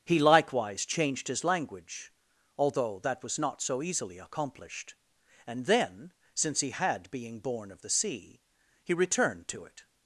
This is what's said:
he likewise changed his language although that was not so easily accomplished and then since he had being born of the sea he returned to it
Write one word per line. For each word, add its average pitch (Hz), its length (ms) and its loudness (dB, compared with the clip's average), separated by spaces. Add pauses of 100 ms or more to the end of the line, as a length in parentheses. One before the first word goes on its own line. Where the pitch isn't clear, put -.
he 170 140 4
likewise 147 640 6
changed 139 420 -2
his 127 160 -4
language 143 680 -4 (460)
although 123 420 0
that 127 240 -4
was - 160 -6
not 143 220 -4
so 131 200 -2
easily 131 360 -4
accomplished - 800 -8 (500)
and 120 200 -8
then 170 480 0 (200)
since 151 260 0
he 135 120 -4
had 143 400 -2
being 117 280 -10
born 110 320 -6
of 92 100 -18
the - 80 -14
sea 104 520 -2 (420)
he 180 100 0
returned 170 560 2
to 92 160 -10
it - 200 -20 (200)